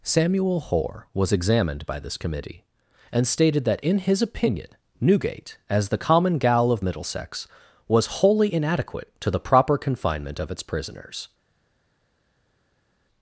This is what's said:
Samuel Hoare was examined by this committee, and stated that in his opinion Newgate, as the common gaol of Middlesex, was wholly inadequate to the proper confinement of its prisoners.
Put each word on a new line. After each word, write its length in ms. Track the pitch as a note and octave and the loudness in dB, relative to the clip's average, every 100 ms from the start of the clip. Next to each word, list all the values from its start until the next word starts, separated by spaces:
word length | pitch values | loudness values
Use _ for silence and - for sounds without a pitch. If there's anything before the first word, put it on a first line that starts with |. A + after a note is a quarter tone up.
Samuel 580 | - - E3 F#3+ F#3+ F3 | 0 0 2 0 0 -2
Hoare 460 | - E2+ - - - | -2 -2 -2 -10 -8
was 200 | F#2+ F#2 | -2 0
examined 520 | G2 F2 A#2 F2 C#2+ | 2 2 2 2 -4
by 140 | - C#2+ | -8 -8
this 180 | C#2 - | -8 -6
committee, 460 | F2+ D2 - - _ _ _ _ _ | -6 -6 -8 -16 _ _ _ _ _
and 160 | A#2 A#2+ | -2 0
stated 380 | - D#3+ D3 | 2 2 4
that 180 | A#2 G2+ | 0 0
in 160 | - G3 | 0 0
his 240 | F#3 F#3+ | 0 0
opinion 460 | A3+ - A#3 F2+ - _ _ _ | 0 0 -2 -2 -8 _ _ _
Newgate, 560 | B2 G3+ - - - - _ | 2 4 0 -8 -16 -20 _
as 200 | G#2 G2+ | 0 0
the 80 | G#2 | -2
common 420 | - D#3+ D3 C#3+ | 4 4 4 2
gaol 320 | A#2+ A#2+ A#2+ | 2 4 2
of 140 | A#2 | 2
Middlesex, 640 | F#2 D#2+ - - - - - - _ _ - | 0 -4 -8 -8 -10 -12 -14 -20 _ _ 2
was 320 | A2+ - - | 2 2 2
wholly 340 | D4 B3+ G#3 | 4 4 2
inadequate 560 | E3+ D3+ E3 - - - _ | 0 0 -2 -4 -10 -14 _
to 100 | - | -2
the 80 | F2+ | -2
proper 400 | - C3 C3 C#3+ | 4 4 4 0
confinement 640 | - B2 F2 D2+ C#2+ D#2+ | 0 -2 -2 -4 -6 -8
of 100 | D#2 | -8
its 140 | E2 | -8
prisoners. 640 | - D#2 D2+ G1+ - - - _ _ _ _ _ _ _ _ _ _ _ _ _ _ _ _ _ _ _ | -6 -6 -6 -14 -16 -16 -16 _ _ _ _ _ _ _ _ _ _ _ _ _ _ _ _ _ _ _